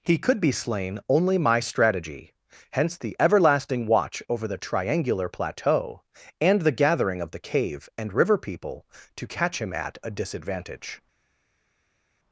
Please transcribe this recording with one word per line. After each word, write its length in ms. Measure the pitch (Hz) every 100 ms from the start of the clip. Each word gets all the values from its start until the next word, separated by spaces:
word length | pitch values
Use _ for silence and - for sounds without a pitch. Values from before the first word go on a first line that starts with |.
He 140 | - 170
could 240 | - 240
be 100 | 175
slain 480 | - - 104 92 101 -
only 300 | 147 180 190
my 220 | 131 117
strategy. 720 | - - 113 95 80 71 80 _ _ - _
Hence 260 | - 170 -
the 180 | 110 -
everlasting 680 | 165 202 165 143 - 123
watch 380 | 110 107 76 - -
over 180 | 120 110
the 100 | 117
triangular 720 | - 104 95 160 127 98 90
plateau 720 | - 80 - 143 151 80 62 _ - - _
and 220 | 170 202
the 100 | 156
gathering 480 | 120 143 160 101 90
of 80 | 85
the 100 | 90
cave 480 | - 147 104 71 - -
and 120 | 107
river 280 | 98 180 208
people 480 | - 87 76 67 _ - -
to 120 | - 110
catch 340 | - 175 -
him 120 | 104
at 260 | 82 - -
a 80 | 113
disadvantage. 920 | 104 95 95 82 92 - - - - _ _ _ _ _ _ _ _ _ _ _ _ _